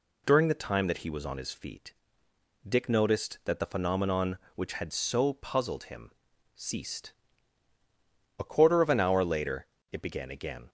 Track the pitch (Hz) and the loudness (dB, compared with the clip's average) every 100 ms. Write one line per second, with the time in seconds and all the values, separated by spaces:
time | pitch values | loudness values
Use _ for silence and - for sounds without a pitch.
0 | _ _ - 147 160 151 - 98 95 85 | _ _ 4 4 4 0 0 2 2 0
1 | 82 76 69 67 64 - 71 50 - _ | -2 -6 -6 -8 -10 -12 -14 -14 -20 _
2 | _ _ _ _ _ _ - 123 - 113 | _ _ _ _ _ _ -2 0 2 2
3 | 107 107 - - - 90 90 - 90 95 | 4 2 0 -8 -4 -4 -2 -2 0 0
4 | 98 92 92 92 - - - - 82 - | 0 0 -2 -4 -12 -8 -6 -6 -6 -6
5 | - 120 139 135 - 131 120 73 - 120 | -2 0 0 -2 -4 -2 -2 -8 -10 -16
6 | - _ _ _ _ - - 104 - - | -16 _ _ _ _ -14 -8 -8 -8 -12
7 | - _ _ _ _ _ _ _ _ _ | -14 _ _ _ _ _ _ _ _ _
8 | _ _ _ - - - 160 170 151 127 | _ _ _ -12 -4 6 6 6 4 4
9 | 92 95 90 78 71 65 - _ _ - | 4 4 2 0 -2 -6 -10 _ _ -8
10 | 92 76 65 69 78 62 60 | -6 -8 -8 -8 -10 -10 -14